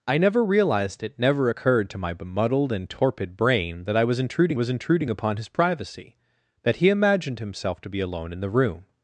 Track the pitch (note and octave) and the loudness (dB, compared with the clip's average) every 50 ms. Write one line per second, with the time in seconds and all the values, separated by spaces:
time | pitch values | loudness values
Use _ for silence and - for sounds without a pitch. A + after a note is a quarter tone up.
0 | _ - C3+ D#3 F3+ G3+ G3+ A#3+ A#3 F#3+ G3 G#3 G#3 E3+ A2+ G2+ G2+ F#2+ - - | _ 0 2 4 4 4 4 2 2 2 2 2 2 2 2 0 0 -2 -6 -8
1 | A2+ G#2+ _ - B2 C3+ C#3+ C#3+ C3+ A#2+ A2+ - - C3 B2+ A#2 G2+ F#2+ - G2 | -10 -10 _ 0 2 2 2 2 0 0 0 2 2 2 4 4 2 -2 -6 -6
2 | F#2 E2+ F2 F2 - F2+ F#2 G2 A2 A#2 C3 C#3 C#3+ C3 A#2 F#2+ F#2 - - - | -6 -6 -6 -6 -10 -6 -2 0 0 2 2 0 0 0 -2 -4 -6 -8 -2 0
3 | C3+ C3+ - - G2+ F2+ F#2 F#2+ A2 B2 C3 G#2+ E2+ E2+ E2+ F2 F2+ G2+ G#2+ A2+ | 0 0 0 -2 -8 -8 -2 0 2 2 2 2 0 -4 -8 -8 -6 0 2 2
4 | A#2 A#2+ B2 B2 C3 A#2+ - - F3 F3 E3 A#2+ A#2+ A#2+ B2+ A#2+ - - E3 F3 | 2 2 0 -2 -2 -2 2 0 2 2 2 -2 -2 -2 -2 -6 0 0 0 0
5 | D#3+ B2 G#2+ - - G#2+ G#2 A2 A#2 - - - E3+ F3+ F3+ C#3 A#2+ - - - | 0 -2 -4 -2 -2 -2 -2 -4 -8 -6 0 0 0 0 0 -4 -8 -14 -14 -18
6 | - - _ _ _ _ _ _ _ _ _ _ _ A#2+ A2+ - E3 F#3+ G#3 G3+ | -18 -20 _ _ _ _ _ _ _ _ _ _ _ -2 0 4 4 4 4 4
7 | G#3 G3+ G3+ F#3+ - C#3 B2+ A2+ A2+ G#2 F#2+ - - F#2+ F2+ - - G2+ G2 G2 | 4 4 2 2 0 -6 -6 -6 -8 -10 -8 -6 -4 -4 -6 -6 -8 -8 -4 -4
8 | F#2+ F2+ F2+ E2+ D#2+ E2+ F2 F2+ G2 G2 G2+ B2+ C3 A2 D#2+ F2 F#2 _ _ _ | -2 -2 -4 -6 -6 -6 -6 -6 -6 0 2 2 2 2 -2 -6 -14 _ _ _